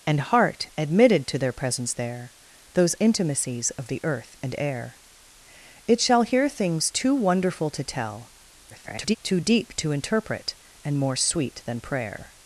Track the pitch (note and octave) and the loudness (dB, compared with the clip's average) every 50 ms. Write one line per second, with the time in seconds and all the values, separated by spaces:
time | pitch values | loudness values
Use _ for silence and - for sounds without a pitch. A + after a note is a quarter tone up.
0 | _ D#3+ D3+ D3 C#3 - - A#3+ G#3+ - - - - - - - D#3 D3 D#3+ G3+ | _ 0 0 0 2 2 4 4 4 4 0 -6 -12 -10 -6 -6 -2 2 6 6
1 | B3 B3+ G#3 D3+ C3 - - C3+ C3+ B2+ - - C#3 B2+ - - B2 A#2+ - - | 6 8 6 4 2 -2 -4 -2 -2 -2 -2 -2 -4 -4 -2 -4 -4 -6 -4 -6
2 | B2 A#2+ A#2+ A#2+ B2 B2 - - - - - - - - - F3+ F3 E3 F3+ - | -6 -6 -8 -10 -14 -18 -20 -20 -20 -20 -20 -20 -20 -2 2 2 4 4 2 2
3 | G#3+ A3+ A3 - F#3 D#3 C#3 - - C3 B2 A#2+ A#2 - - - B2+ - C3+ - | 2 2 4 2 0 0 0 -2 -2 -4 -6 -4 -4 -6 -6 -6 -8 -8 -6 -4
4 | - E3 C#3+ A#2 A2+ - - - - B2+ - - C#3+ C#3+ C3+ A#2+ A#2 B2 - - | -2 -2 -4 -4 -6 -14 -14 -8 -8 -6 -4 -4 -4 -4 -4 -6 -8 -12 -14 -20
5 | - - - - - - - - - - - - - - - - - - A#3 A#3 | -20 -20 -20 -20 -20 -20 -20 -20 -20 -20 -20 -20 -20 -20 -20 -10 2 2 4 4
6 | - - B3 A#3+ A#3 - - B3+ C#4 D4 - - G#3 F3 E3 D#3+ - - - - | 6 4 4 4 4 4 2 2 2 2 0 0 0 0 0 0 -2 -2 -2 0
7 | - B3+ C#4 C#4 G#3+ F#3 F3+ F#3+ F3+ F#3 E3 - D#3+ D3+ - - C#3 - - - | 0 2 2 4 4 2 2 4 2 0 -2 -2 -4 -4 -2 -4 -8 -6 -4 -4
8 | A2+ G#2+ G#2 G#2+ A#2 - - - - - - - - - - - - - - - | -4 -4 -6 -10 -14 -18 -20 -20 -20 -20 -20 -20 -20 -20 -20 -18 -16 -12 -12 -8
9 | - - A3 - - - F#3+ F3+ E3 - A#3 A3+ - - - - - D#3 D3 C#3+ | -2 -2 -2 -2 0 -2 -2 0 2 4 2 2 2 -2 -8 -6 -4 -2 -2 -2
10 | - - A3 A3 - - A#2 - - - - - - - - - - D3 C#3+ C#3+ | -2 0 -2 -2 0 -2 -8 -6 -6 -12 -12 -12 -20 -20 -20 -10 -6 -4 -2 -2
11 | C#3 C3+ C3 B2+ - - - E3+ C#3 A#2 - - - - A#2+ A#2 - - C#3 C3 | -2 -2 -2 -2 -2 -2 0 -2 -4 -4 -6 -10 -10 -8 -8 -8 -6 -6 -6 -4
12 | A#2 G2+ - - - - - - - | -4 -6 -8 -12 -16 -18 -20 -20 -20